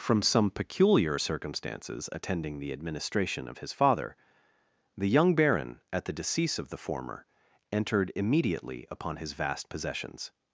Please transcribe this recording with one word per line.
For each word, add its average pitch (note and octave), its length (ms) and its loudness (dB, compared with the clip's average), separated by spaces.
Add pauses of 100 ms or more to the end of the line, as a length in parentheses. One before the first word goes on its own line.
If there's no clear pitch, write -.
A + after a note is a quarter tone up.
From G#2+ 220 4
some G#2+ 260 4
peculiar G2 680 2
circumstances C#2+ 960 -6
attending D#2 440 -4
the C#2+ 140 -6
administration D2+ 760 -4
of B1 80 -12
his - 160 -10
father, F2 420 2 (800)
the G2 140 0
young D#3+ 260 6
Baron, F2 460 2 (100)
at F2+ 140 -2
the E2 80 -4
decease D#3 440 -2
of D#2+ 120 -8
the - 80 -8
former, B1+ 480 -6 (440)
entered G#2 460 2
immediately G2 760 0
upon - 280 -6
his D2+ 160 -8
vast C#2+ 340 -4
possessions. - 640 -8 (220)